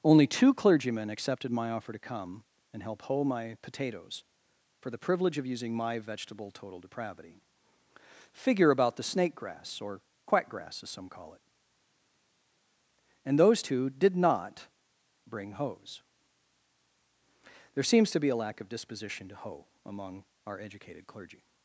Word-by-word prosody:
Only 155 -1 +9
two 255 - +5
clergymen 125 - +3
accepted 130 +4 -4
my 115 -1 -2
offer 115 0 -7
to 110 - -12
come 100 -3 -11 0.3
and 110 - -12
help 110 -1 -10
hoe 140 +1 -1
my 115 -5 -4
potatoes 135 -5 -9 0.6
for - - -10
the - - -10
privilege 180 -3 0
of 145 - -4
using 120 -2 -5
my 115 0 -3
vegetable 110 -1 -11
total 95 -2 -16
depravity 95 +1 -13 0.9
figure 195 - +5
about 125 -3 +2
the - - -9
snake 180 -5 0
grass, - - -11
or 100 -2 -10 0.3
quack - - +3
grass - - -11
as - - -13
some 95 -2 -12
call - - -18
it; - - -28 1.8
and 140 +3 +2
those 215 +5 +8
two 130 0 -2
did 185 +8 +3
not 175 -2 +1 0.6
bring 105 -2 -11
hoes. - - -9 1.7
There 140 - 0
seems 225 +2 +6
to 170 - +1
be 145 - +2
a 125 - +1
lack 110 -1 -6
of 110 - -13
disposition 110 -4 -10
to 100 - -18
hoe - - -14 0.2
among 100 -2 -13 0.2
our 100 -1 -10
educated 105 -1 -17
clergy. - - -18
115 Hz, 150 wpm, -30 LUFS, 105-145 Hz, 1.8 s, Only